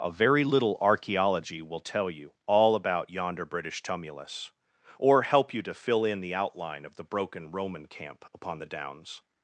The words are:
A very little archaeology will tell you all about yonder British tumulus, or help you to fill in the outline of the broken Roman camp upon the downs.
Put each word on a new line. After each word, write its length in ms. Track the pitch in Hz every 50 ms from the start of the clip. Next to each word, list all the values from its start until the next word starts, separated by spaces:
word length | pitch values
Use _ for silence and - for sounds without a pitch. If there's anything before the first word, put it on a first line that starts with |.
| -
A 60 | 90
very 340 | 87 87 110 127 143 147 143
little 360 | 139 135 135 120 107 98 -
archaeology 800 | 98 101 107 101 - - 101 92 95 101 95 85 76 - 87 80
will 180 | 80 78 82 82
tell 300 | _ - - 107 98 92
you 220 | 82 76 73 71 _ _ _
all 260 | - 104 107 110 110 110
about 380 | 104 90 98 90 85 - -
yonder 340 | 87 92 90 87 90 85 85
British 380 | 76 87 87 80 80 - - -
tumulus, 680 | - 92 87 82 78 73 69 69 - - - - - _ _ _ _ _ _ _ - -
or 240 | - - 135 139 131
help 320 | 120 - 143 143 131 - -
you 80 | 113
to 140 | 95 95 85
fill 300 | - - - 117 110 110
in 160 | 110 104 98
the 120 | 92 87 90
outline 520 | 95 98 - _ 87 85 80 76 73 73
of 100 | 73 _
the 80 | - 82
broken 480 | _ 104 101 98 - - - 82 78
Roman 340 | 82 95 98 98 90 80 73
camp 400 | _ - - 80 73 67 _ - - -
upon 280 | - - 92 82 76
the 60 | 78
downs. 560 | - - 78 71 69 69 76 85 - - - _ _ _ _